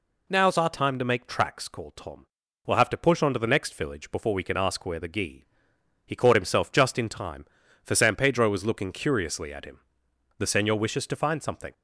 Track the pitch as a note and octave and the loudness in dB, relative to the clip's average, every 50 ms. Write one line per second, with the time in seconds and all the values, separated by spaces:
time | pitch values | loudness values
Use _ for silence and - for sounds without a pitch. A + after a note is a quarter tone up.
0 | _ _ _ _ _ _ F#3 F#3+ F#3+ F#3+ - F3 E3 E3 - - C#3 C#3 C3+ B2 | _ _ _ _ _ _ 2 4 4 4 4 2 0 0 0 0 0 0 0 -2
1 | B2+ B2 B2 B2 _ - - - A2 - - - - - - - E2 D2 _ - | 0 0 0 -2 _ -8 -2 0 0 -2 -2 -14 -14 -12 -12 -12 -14 -14 _ -14
2 | - - C#2+ C#2 C2+ _ _ _ _ _ _ _ _ - G2+ A2 A#2+ - A#2 - | -14 -14 -14 -14 -20 _ _ _ _ _ _ _ _ 0 4 4 4 2 2 0
3 | - E3 E3+ - D#3 C#3+ B2+ A#2 A2+ A2+ C3 D#3+ - - - - E2+ C#2+ C#2+ D2 | 2 2 2 4 2 0 0 0 0 2 0 0 0 -4 -8 -6 -8 -8 -8 -12
4 | - - - G2 - A2+ G2+ F#2+ F2+ - F#2 F#2 F#2+ F#2 - - - F#2+ E2+ E2 | -12 -8 -8 -4 -2 -2 -2 -2 -2 -2 -2 0 0 0 -2 -4 -6 -6 -6 -6
5 | F2 E2+ E2+ G#2+ G2 D#2 C2+ C2+ _ _ _ _ _ _ _ _ _ _ _ _ | -8 -6 -4 -4 -6 -6 -8 -18 _ _ _ _ _ _ _ _ _ _ _ _
6 | _ _ G#2+ - - B2 A#2 G#2+ F#2 - - G#2 F2+ - - D3 C3+ B2+ - - | _ _ -4 4 6 6 6 6 2 2 0 0 0 2 2 2 2 4 2 -4
7 | A#2 G#2+ - - G#2 F2 D2 C#2 C#2 _ _ _ _ _ _ _ _ - A2+ - | -4 -4 -6 -8 -10 -10 -10 -12 -18 _ _ _ _ _ _ _ _ -2 2 4
8 | - A2 G2 - C3+ C#3 C3+ B2 A#2 G#2+ G2+ F#2+ F#2+ A2+ G#2 - G#2 F#2 - - | 4 4 4 4 2 2 4 4 2 2 2 0 -2 -2 -2 -2 -6 -8 -8 -4
9 | - D3 C#3 A2 E2+ D2+ - - E2+ D2 C#2+ C#2+ - D2 C2+ _ _ _ _ _ | -2 0 0 0 0 -4 -6 -8 -8 -10 -10 -14 -14 -16 -20 _ _ _ _ _
10 | _ _ _ _ _ _ _ _ G2+ - - G#2 G#2 G#2+ A2 G#2 A2 G#2+ - C#3 | _ _ _ _ _ _ _ _ -4 0 2 2 2 2 2 2 0 -2 -2 -6
11 | - - C#3 - - D3 D#3+ C#3+ - - F#2 _ - C#2+ _ _ | -4 -6 -4 -2 -2 -2 -2 -4 -6 -8 -8 _ -14 -16 _ _